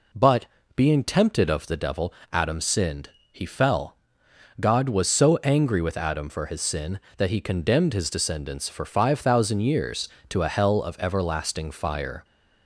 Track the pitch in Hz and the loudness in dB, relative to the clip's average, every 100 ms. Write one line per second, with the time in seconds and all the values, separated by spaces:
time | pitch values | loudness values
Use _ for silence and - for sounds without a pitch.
0 | _ 101 131 120 - _ _ - 135 151 | _ 4 4 4 -2 _ _ 2 4 4
1 | - 180 220 - 82 78 - 80 71 69 | 2 2 2 4 2 0 -2 -4 -4 -2
2 | 87 - - 85 80 80 - - 87 71 | -4 -6 -4 -2 -2 -2 -2 0 0 -4
3 | - _ _ - 92 - 135 87 69 _ | -12 _ _ -12 -12 0 2 2 -4 _
4 | _ _ _ _ - - 107 120 135 98 | _ _ _ _ -20 -2 2 2 2 0
5 | 90 - 147 170 147 147 143 98 82 80 | 0 4 4 4 2 2 2 0 -2 -2
6 | 78 76 73 - 78 80 - 82 76 92 | -4 -4 -6 -8 -8 -6 -4 -4 -6 -8
7 | _ - 95 101 - 92 78 131 180 101 | _ -4 -2 0 -2 -2 2 2 2 0
8 | 78 82 - 78 69 69 - - 76 104 | -4 -4 -4 -4 -6 -8 -10 -8 -4 0
9 | 117 147 131 120 107 104 117 151 65 - | 2 2 2 2 2 0 0 0 -2 -8
10 | - - _ 95 80 - 101 104 - - | -10 -14 _ -2 -2 2 2 2 -2 -6
11 | 92 95 87 78 - - 78 - 82 73 | -4 -2 -2 -2 -4 -6 -8 -6 -6 -4
12 | 65 - _ _ _ _ | -6 -10 _ _ _ _